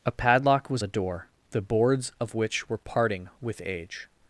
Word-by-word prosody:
A 120 - 0
padlock 130 +3 +5
was 130 -5 -1
the 105 - -2
door, 95 -4 -4 0.3
the - - 0
boards 120 +5 +2
of 115 -2 -4
which 110 -1 -1
were 110 - -2
parting 100 -5 -1
with 115 -3 -7
age. 90 -2 -7
115 Hz, 180 wpm, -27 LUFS, 100-125 Hz, 0.3 s, padlock